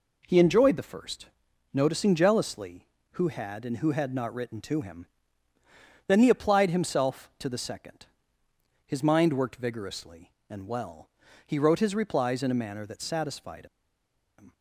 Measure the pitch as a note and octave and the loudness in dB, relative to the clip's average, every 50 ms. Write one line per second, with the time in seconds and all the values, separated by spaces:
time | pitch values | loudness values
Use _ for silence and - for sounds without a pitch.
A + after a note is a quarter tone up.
0 | _ _ _ _ _ _ F3+ F3 F3 E3 E3 G#3+ C4+ C4 F3+ G#2 G2+ - - E2 | _ _ _ _ _ _ 6 6 6 6 6 6 4 4 2 0 -8 -12 -14 -16
1 | - - - _ - _ _ _ _ _ _ _ _ _ - C3+ C#3 D#3 D#3+ - | -14 -14 -16 _ -18 _ _ _ _ _ _ _ _ _ -2 0 0 0 0 2
2 | - G#3 F3+ D3+ E3+ G3 A3 G#3+ D#3+ - - - G2+ F2+ F2+ F#2 _ _ _ _ | 2 2 4 6 4 4 4 2 0 -4 -8 -12 -12 -14 -14 -18 _ _ _ _
3 | _ _ _ - F3+ D#3+ A#2+ - A2 G2+ G2+ A2 A#2 B2 A#2 G#2+ D3+ D#3+ C#3 D#3 | _ _ _ -4 -4 -4 -4 -6 -10 -10 -10 -10 -8 -8 -6 -2 -2 0 0 0
4 | D3 C3 B2+ C3 A#2+ A2+ A2+ B2 B2 - A2+ G#2+ - - D3 D#3 A#2+ F#2+ E2 E2+ | -4 -4 -4 -6 -6 -6 -6 -8 -10 -8 -10 -14 -6 -4 -6 -4 -4 -8 -14 -16
5 | F2 _ _ _ _ _ _ _ _ _ _ _ _ _ _ - - - _ _ | -18 _ _ _ _ _ _ _ _ _ _ _ _ _ _ -20 -20 -20 _ _
6 | _ - G3 G#3 A#3+ B3+ G3+ - - G#3+ G3+ G3 G3+ F3+ D#3+ F3+ D#3+ - - D3 | _ 2 4 6 6 6 4 2 2 2 4 4 4 2 0 -2 -2 0 0 0
7 | C3 C3+ - - - _ _ _ - C3+ B2 A#2 - - A2+ - - - _ _ | 0 0 -4 -8 -20 _ _ _ -10 -8 -8 -8 -8 -10 -12 -12 -16 -20 _ _
8 | - _ _ _ _ _ _ _ _ _ _ _ _ _ _ _ _ _ D3+ C3+ | -20 _ _ _ _ _ _ _ _ _ _ _ _ _ _ _ _ _ -6 -2
9 | C3+ D3+ D#3 D#3+ E3+ E3+ C#3+ C3 C3+ A#2+ - - A#2+ A#2+ A#2 A#2 G2+ F#2+ - - | 2 2 4 4 4 2 2 0 -2 -4 -4 -6 -6 -6 -6 -6 -10 -10 -10 -12
10 | - D#2 E2+ D#2+ E2 _ _ _ _ _ A2 G2 F#2+ G2 A#2 B2 A2 F2 E2 D#2 | -14 -16 -20 -20 -20 _ _ _ _ _ -12 -12 -8 -8 -8 -8 -8 -10 -14 -18
11 | - _ _ _ _ _ - - _ _ D#3 C#3+ C#3+ D#3 E3 - A3 G#3 F#3+ A3 | -20 _ _ _ _ _ -20 -20 _ _ -2 2 4 4 4 4 0 -2 0 -4
12 | G#3+ _ - D3 B2 B2 B2+ B2 C#3 B2+ B2+ B2 A2+ G#2 G2+ G#2+ G#2 G2+ G#2 _ | -4 _ 0 0 0 0 -2 -2 -2 0 0 -2 -2 -4 -8 -12 -12 -12 -12 _
13 | - - E3 D#3+ D#3 C#3+ - - _ - E2 D#2+ D#2 D#2 _ _ _ _ _ _ | -8 -6 -6 -4 -6 -6 -10 -12 _ -16 -16 -16 -20 -20 _ _ _ _ _ _
14 | _ _ _ _ _ _ _ _ G#2 F2+ _ _ | _ _ _ _ _ _ _ _ -20 -20 _ _